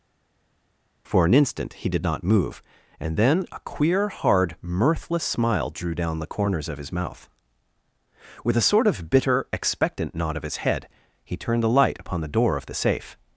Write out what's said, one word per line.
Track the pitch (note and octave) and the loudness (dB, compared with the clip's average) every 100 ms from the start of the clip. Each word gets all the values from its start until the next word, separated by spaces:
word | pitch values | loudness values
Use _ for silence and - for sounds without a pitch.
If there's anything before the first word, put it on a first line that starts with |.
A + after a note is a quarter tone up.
| _ _ _ _ _ _ _ _ _ _ - | _ _ _ _ _ _ _ _ _ _ 0
For | G2 | 4
an | E2+ | 6
instant | B2+ C#3+ - A#1 | 6 4 -2 -8
he | - F#2 | -4 -2
did | E2 | 0
not | F2 D2+ | 0 0
move, | E2+ G#2+ C2 - _ _ _ _ | 2 2 2 -6 _ _ _ _
and | D#2+ E2 | -4 2
then | A#2 E3+ F3 | 2 2 -2
a | - | -10
queer, | - - D3+ F#3 G#3 | -12 -2 0 0 -2
hard, | - C3 F#2+ F#2 - | -2 2 2 2 -4
mirthless | F2 F2 B2+ E3 - E3+ | -4 2 2 0 -2 -4
smile | - - A#2 F#2+ C2+ | -2 -2 0 0 -2
drew | D#2+ F2 | -4 -4
down | E2 E2+ D#2+ | -2 -2 -4
the | D#2 | -6
corners | - G2+ F2 D#2 | -2 -2 -2 -4
of | D2 | -8
his | C#2+ | -6
mouth. | F2+ F2+ - - _ _ _ _ _ _ _ _ _ - - | -4 -4 -8 -20 _ _ _ _ _ _ _ _ _ -20 -4
With | A#2+ | 0
a | A2+ - | 2 4
sort | G#3 A3+ | 4 4
of | A2 E2 | 0 2
bitter, | C3 C3+ C3 - | 2 4 0 -2
expectant | G#2+ - - E3+ - E2+ | -4 -4 -2 -2 -2 -6
nod | - D#2+ D3+ | -2 -2 -2
of | |
his | D#2 - | -6 -4
head, | C3+ D#2 - _ _ _ | -2 -2 -6 _ _ _
he | _ | _
turned | F2+ - A#2 | -6 -2 0
the | A2+ | 2
light | B2+ A2+ - | 4 2 0
upon | - F2 | -6 -4
the | D#2 | -2
door | D2 A#2 | 0 2
of | D2 - | 0 -4
the | |
safe. | - A2+ F2 - - _ | -2 -2 -2 -6 -20 _